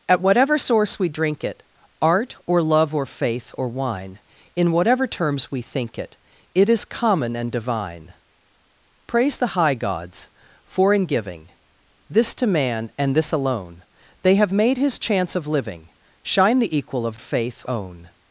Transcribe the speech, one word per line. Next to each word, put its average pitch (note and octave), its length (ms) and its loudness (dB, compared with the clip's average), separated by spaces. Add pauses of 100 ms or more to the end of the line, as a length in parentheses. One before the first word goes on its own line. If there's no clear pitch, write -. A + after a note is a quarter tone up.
At F3+ 140 4
whatever B3 360 4
source A3 440 0
we F3+ 100 0
drink D3+ 360 -4
it, G2+ 180 -8 (380)
Art F3+ 360 0 (100)
or F3 160 2
love D#3 320 2
or C#3 100 -2
faith B2 540 -4
or C3 80 -2
wine, A2 540 -6 (340)
In F3 160 2
whatever A3+ 380 2
terms C#3+ 420 -2
we C3 100 -4
think A#2+ 380 -6
it, - 180 -10 (380)
It F#3+ 140 4
is A3+ 160 2
common D#3 500 0
and A#2+ 160 -4
divine. G#2+ 600 -4 (960)
Praise B3 300 0
the A3+ 180 -2
high D#3 200 2
gods, F#2 540 -6 (360)
for G3 300 2
in G3 100 2
giving G2+ 460 -4 (580)
This G#3+ 260 2
to B3 120 -2
man, B2 500 0
and C#3 200 0
this D#3 160 0
alone, G#2+ 500 -4 (400)
They F#3+ 140 6
have G3 160 2
made A3+ 240 2
his C4 220 -2
chance F#3 360 -2
of D#3 120 -4
living G#2+ 420 -4 (340)
Shine G#3+ 360 2
the A3 180 0
equal B2+ 300 -2
of A2 120 -6
faith B2 520 -4
own. F2+ 400 -8 (220)